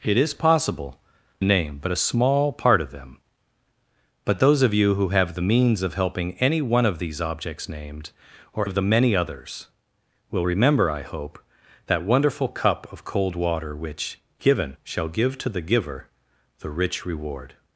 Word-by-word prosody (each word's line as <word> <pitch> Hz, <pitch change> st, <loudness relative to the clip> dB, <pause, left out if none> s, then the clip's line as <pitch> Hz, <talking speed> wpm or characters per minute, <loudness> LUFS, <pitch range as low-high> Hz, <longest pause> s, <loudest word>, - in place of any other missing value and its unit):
"It 105 Hz, 0 st, +1 dB
is 145 Hz, +4 st, +3 dB
possible 160 Hz, -, +1 dB, 0.4 s
name 85 Hz, -8 st, +2 dB
but 90 Hz, +6 st, -4 dB
a 90 Hz, -, +2 dB
small 140 Hz, +4 st, +2 dB
part 120 Hz, -11 st, +4 dB
of 70 Hz, -, -7 dB
them, 65 Hz, -2 st, -16 dB, 1.1 s
but -, -, 0 dB
those 140 Hz, 0 st, +5 dB
of 115 Hz, -5 st, +4 dB
you 100 Hz, -1 st, +4 dB
who 100 Hz, -2 st, 0 dB
have 95 Hz, -3 st, +2 dB
the 90 Hz, +1 st, -2 dB
means 115 Hz, -3 st, +3 dB
of 95 Hz, -, -2 dB
helping 90 Hz, -1 st, -2 dB
any 145 Hz, +5 st, +3 dB
one 120 Hz, -3 st, +2 dB
of 95 Hz, -7 st, +1 dB
these 80 Hz, -1 st, -6 dB
objects 80 Hz, -1 st, -5 dB
named, 75 Hz, +1 st, -11 dB, 0.4 s
or 105 Hz, -2 st, -2 dB
of 100 Hz, -2 st, -6 dB
the 100 Hz, -, +1 dB
many 110 Hz, +2 st, +4 dB
others, 85 Hz, -2 st, -5 dB, 0.6 s
will 90 Hz, -, -1 dB
remember, 105 Hz, -, +3 dB
I 75 Hz, -1 st, -5 dB
hope, 75 Hz, -2 st, -9 dB, 0.5 s
that 85 Hz, -, 0 dB
wonderful 130 Hz, +7 st, +2 dB
cup -, -, -1 dB
of -, -, -15 dB
cold 95 Hz, -2 st, -2 dB
water 80 Hz, -3 st, -2 dB
which, 80 Hz, 0 st, -7 dB, 0.2 s
given, 90 Hz, -, +2 dB
shall 80 Hz, -, -4 dB
give 125 Hz, +11 st, -1 dB
to 130 Hz, -, -3 dB
the 95 Hz, -5 st, -4 dB
giver 80 Hz, -, -1 dB, 0.5 s
the 75 Hz, -, -9 dB
rich 90 Hz, +4 st, -2 dB
reward. 75 Hz, -6 st, -7 dB
95 Hz, 170 wpm, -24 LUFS, 80-120 Hz, 1.1 s, those